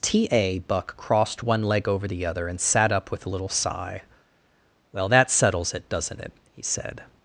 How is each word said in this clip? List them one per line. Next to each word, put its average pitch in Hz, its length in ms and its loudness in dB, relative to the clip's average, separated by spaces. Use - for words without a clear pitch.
T. - 300 2
A. 95 280 2
Buck - 380 -4
crossed - 460 0
one 117 220 2
leg 104 260 2
over 98 180 -2
the 90 180 -4
other 85 220 -2
and 90 140 -6
sat 110 300 4
up 98 200 -2
with - 140 -8
a - 40 -6
little 95 200 -4
sigh. 90 540 -4
"Well, 95 160 -2
that 127 220 6
settles 92 440 2
it, 87 160 -10
doesn't - 300 -4
it?" - 120 -12
he - 80 -18
said. - 400 -8